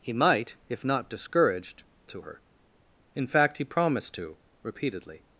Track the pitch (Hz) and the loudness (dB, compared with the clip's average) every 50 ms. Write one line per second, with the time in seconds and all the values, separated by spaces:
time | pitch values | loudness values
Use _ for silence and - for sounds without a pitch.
0 | _ - 113 120 143 180 147 107 120 - - _ _ _ 120 - - 131 139 135 | _ -6 0 2 4 4 4 4 0 -6 -12 _ _ _ -8 -4 -2 0 0 0
1 | - - - 107 - - - 170 165 113 90 92 92 - - - - _ _ _ | -2 -6 -10 -12 -12 0 4 4 4 4 4 0 -8 -12 -20 -20 -20 _ _ _
2 | _ - - 92 78 - - - _ _ _ _ _ _ _ _ _ _ _ _ | _ -16 -16 -14 -14 -14 -16 -18 _ _ _ _ _ _ _ _ _ _ _ _
3 | _ _ _ 147 131 123 - 151 147 147 - - 143 - - 170 170 165 135 110 | _ _ _ -6 -6 2 4 4 4 4 2 -4 -8 -2 0 0 2 2 0 0
4 | - - - - 87 80 78 _ _ _ _ _ - 117 - - - 135 95 92 | -4 -6 -10 -10 -10 -10 -12 _ _ _ _ _ -12 -12 -8 -4 -6 -4 -4 -6
5 | - - 80 78 _ _ _ | -12 -14 -20 -20 _ _ _